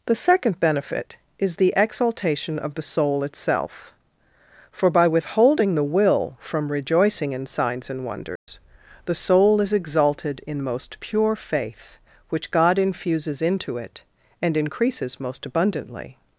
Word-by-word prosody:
The 230 - +3
second 255 - +3
benefit 155 -4 -1 0.2
is 190 -4 -2
the 185 -1 +3
exaltation 200 - 0
of 150 -1 -6
the 160 - -6
soul 145 -2 0
itself; 140 - -4 0.8
for 185 - +2
by 170 0 +5
withholding 210 - +3
the 150 - +2
will 180 -3 +2
from 150 +1 -4
rejoicing 155 +2 +1
in 130 +1 -6
signs 125 -1 -3
and 130 -1 -7
wonders, 120 - -8 0.5
the 175 - -1
soul 195 +5 +4
is 205 0 -1
exalted 150 -6 0
in 145 -2 -5
most 130 -1 -6
pure 220 0 +1
Faith - - -6 0.3
which 160 - -4
God 175 +2 +4
infuses 170 -6 -1
into 180 -5 -1
it 120 - -10 0.4
and 170 -2 0
increases 155 - -1
most 130 0 -7
abundantly. 170 -2 -3
165 Hz, 140 wpm, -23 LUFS, 145-195 Hz, 0.8 s, by